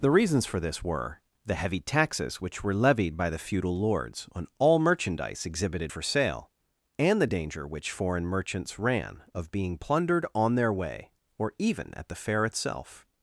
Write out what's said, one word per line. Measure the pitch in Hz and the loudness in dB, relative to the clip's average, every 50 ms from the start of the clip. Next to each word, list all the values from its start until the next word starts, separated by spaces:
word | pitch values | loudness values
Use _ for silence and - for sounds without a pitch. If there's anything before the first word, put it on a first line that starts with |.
The | - 135 | 4 6
reasons | 151 196 240 185 151 131 - | 6 6 6 6 4 2 2
for | - - 92 | 2 -2 -2
this | 80 80 78 - - | -2 -2 -4 -4 -4
were, | 87 82 69 58 58 78 _ _ _ _ _ _ | -2 -2 -2 -4 -6 -8 _ _ _ _ _ _
the | - 95 | -4 -4
heavy | 85 87 95 90 87 | -2 -2 -2 -2 -4
taxes | - - - 151 160 - - - 82 62 - - | -4 0 2 2 2 2 0 -4 -4 -4 -4 -6
which | 92 90 - - - | -8 -8 -8 -4 -2
were | 101 98 | 0 2
levied | 101 117 135 143 110 95 82 78 | 4 4 4 4 4 2 0 0
by | 80 90 85 | -2 -2 -2
the | 80 | -2
feudal | 78 - - 104 92 85 90 90 | -4 -4 -2 -2 0 0 0 0
lords | 90 104 110 104 78 60 57 - - - - | 0 0 0 0 0 -2 -6 -10 -14 -14 -10
on | - 90 82 - _ | -8 -10 -10 -10 _
all | _ 135 156 165 160 | _ 6 6 6 6
merchandise | 160 170 175 - - 98 85 78 69 52 50 - - | 6 4 4 2 0 -4 -2 -2 -4 -6 -6 -6 -8
exhibited | 90 80 82 101 92 78 87 82 | -6 -2 -2 -2 -2 -2 -2 -4
for | 76 - 87 | -4 -6 -6
sale, | 80 - - 143 135 98 69 58 - _ _ _ _ _ _ _ _ _ _ - | -6 -2 0 0 0 0 -2 -6 -10 _ _ _ _ _ _ _ _ _ _ 2
and | 143 180 214 214 | 4 4 6 4
the | 160 | 4
danger | 113 104 87 78 76 - 80 71 | 2 2 -2 -2 -4 -6 -8 -8
which | 73 78 73 - - | -6 -8 -8 -8 -8
foreign | - - 101 90 90 87 85 | -4 -2 0 0 0 0 0
merchants | 87 95 95 95 - - 95 87 - - | 0 0 -2 -2 -2 -4 -6 -6 -6 -6
ran | - 104 123 127 104 64 50 - - - - _ | -2 0 0 0 0 -2 -4 -12 -16 -20 -10 _
of | 90 82 78 | -8 -8 -4
being | - 101 95 90 87 78 | -4 -2 -2 -2 -4 -6
plundered | - - 143 160 175 170 175 175 - - _ | -2 0 0 0 2 2 0 0 0 -2 _
on | 107 110 113 120 | 2 2 4 4
their | 123 120 113 | 4 4 2
way, | 101 92 90 73 57 - - _ _ _ _ _ _ - | 2 0 -2 -4 -6 -10 -12 _ _ _ _ _ _ -4
or | 107 110 _ - | -4 -4 _ -2
even | 196 233 202 - 71 50 50 | -2 -2 -2 -2 -6 -10 -10
at | - - - | -12 -10 -10
the | 85 | -12
fair | - - - 107 107 110 | -8 -2 0 2 2 2
itself. | 110 - - - - - - - - - - - _ _ _ | 0 0 -2 -4 -4 -6 -6 -10 -14 -18 -20 -20 _ _ _